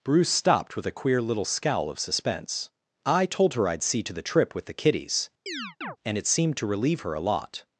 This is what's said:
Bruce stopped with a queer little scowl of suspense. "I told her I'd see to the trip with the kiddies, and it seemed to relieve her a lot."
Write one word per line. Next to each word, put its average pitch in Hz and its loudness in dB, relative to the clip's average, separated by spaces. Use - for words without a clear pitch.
Bruce 156 4
stopped - 2
with 101 -4
a 92 -4
queer 127 2
little 110 0
scowl 90 -2
of - -10
suspense. - -4
"I 175 2
told 185 2
her 110 2
I'd 85 -2
see - 0
to - -8
the 82 -8
trip - 2
with 92 -6
the - -12
kiddies, 101 0
and 104 -2
it 90 -4
seemed 165 0
to 117 -4
relieve 113 0
her 80 -6
a 78 -4
lot." 92 -2